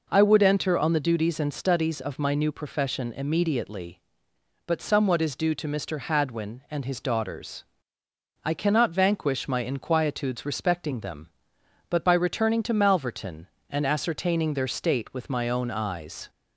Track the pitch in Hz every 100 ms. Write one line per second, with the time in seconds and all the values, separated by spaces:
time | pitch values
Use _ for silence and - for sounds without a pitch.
0 | _ 180 208 208 196 196 185 175 160 165
1 | 156 170 165 160 147 - - 170 160 151
2 | - 131 143 147 151 - 147 - 139 -
3 | 120 - 143 165 170 131 - 104 87 -
4 | _ _ _ _ _ _ - 165 - 214
5 | 208 170 160 - 160 156 151 147 - 151
6 | - 151 139 113 104 123 _ 147 127 131
7 | 135 113 101 80 - - _ _ _ _
8 | _ _ _ _ 151 160 202 214 226 170
9 | 190 208 - 135 - 127 117 135 - 160
10 | 156 - 135 120 147 - 180 175 151 123
11 | 101 76 78 _ _ _ _ _ _ 170
12 | 180 175 175 - 220 226 214 214 202 185
13 | 131 - 98 80 - _ _ 143 143 147
14 | - 156 175 170 160 139 131 - 170 131
15 | - 127 - 127 120 123 123 107 107 87
16 | 78 - - _ _